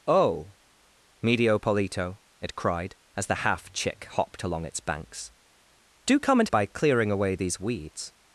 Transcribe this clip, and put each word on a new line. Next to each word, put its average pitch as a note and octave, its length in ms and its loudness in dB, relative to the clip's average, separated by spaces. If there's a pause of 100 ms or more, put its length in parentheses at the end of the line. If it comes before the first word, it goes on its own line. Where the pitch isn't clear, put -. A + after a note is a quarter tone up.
"Oh! G2+ 460 2 (680)
Medio A2+ 380 4
Pollito," G2 580 -2 (240)
it - 140 -10
cried F2+ 400 -4 (200)
as G2+ 120 -6
the G2 80 0
half - 360 -2
chick - 400 -6
hopped - 320 -4
along E2 220 -4
its - 140 -10
banks, - 520 -8 (760)
"do C#4 140 4
come C4 200 4
and A3 80 4
by G#2 200 2
clearing A#2+ 440 2
away G2 260 2
these F2+ 240 -4
weeds." F#2 520 -8 (240)